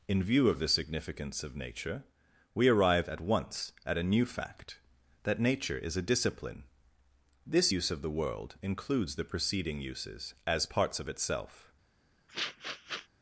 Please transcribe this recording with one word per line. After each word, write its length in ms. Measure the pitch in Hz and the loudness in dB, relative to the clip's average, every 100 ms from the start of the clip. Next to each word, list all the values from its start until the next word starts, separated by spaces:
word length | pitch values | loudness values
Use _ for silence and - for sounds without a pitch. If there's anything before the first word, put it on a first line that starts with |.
| - | 2
IN 160 | 98 | 2
view 260 | 92 131 120 | 4 6 6
of 100 | 76 | 4
the 80 | 78 | 2
significance 760 | - 78 78 - 76 71 - | 0 0 -4 -4 -8 -6 -6
of 120 | 73 | -8
nature, 480 | 69 62 - 80 113 - _ _ _ _ | -8 -8 -6 -6 -6 -10 _ _ _ _
we 120 | - 127 | 4 6
arrive 400 | 107 92 87 82 | 8 6 6 2
at 140 | 76 | -6
once 500 | 85 107 - - - - | 0 0 0 -10 -10 -10
at 120 | - 82 | -4 -2
a 60 | |
new 220 | 90 107 | 2 2
fact, 540 | 120 - - - - - _ _ _ _ | 2 -2 -8 -12 -18 -20 _ _ _ _
that 160 | - 107 | -4 0
nature 380 | 120 135 - 67 | 2 0 -2 -4
is 180 | - | -2
a 60 | 82 | -4
discipline. 640 | 90 120 104 - 60 - - _ _ _ _ _ _ _ | 0 2 2 -2 -10 -10 -18 _ _ _ _ _ _ _
This 280 | - 160 175 | 0 2 4
use 220 | 92 - | 2 0
of 100 | 82 | -2
the 80 | 78 | -2
world 460 | 76 73 52 57 - | -2 -2 -4 -8 -6
includes 540 | 98 92 - 139 82 | -4 -4 0 0 0
the 80 | 73 | -4
preceding 580 | 80 87 - 98 82 73 | -4 -2 0 0 -2 -4
uses, 520 | 67 64 - 53 - - | -6 -8 -10 -10 -12 -6
as 200 | - 82 | 0 0
parts 360 | - - 95 - | 0 2 2 0
of 80 | 73 | -6
itself. 640 | 69 - 67 50 - - _ _ _ _ _ _ - - - - - - - - _ | -6 -2 -2 -4 -16 -20 _ _ _ _ _ _ -8 -8 -8 -12 -12 -10 -12 -12 _